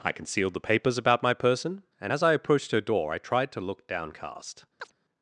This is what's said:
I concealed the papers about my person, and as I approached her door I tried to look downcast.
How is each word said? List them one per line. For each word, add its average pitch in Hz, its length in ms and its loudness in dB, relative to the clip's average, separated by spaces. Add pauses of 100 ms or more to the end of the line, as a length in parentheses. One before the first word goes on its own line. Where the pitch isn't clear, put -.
I 87 80 0
concealed 95 420 -2
the 90 60 -6
papers 113 380 2
about 120 260 4
my 123 100 4
person, 127 500 0 (160)
and 101 140 -4
as 143 120 0
I 165 100 6
approached 143 380 0
her 113 100 2
door 90 320 -2
I 85 60 -4
tried 131 340 -2
to - 80 -8
look 95 280 -8
downcast. - 760 -10 (580)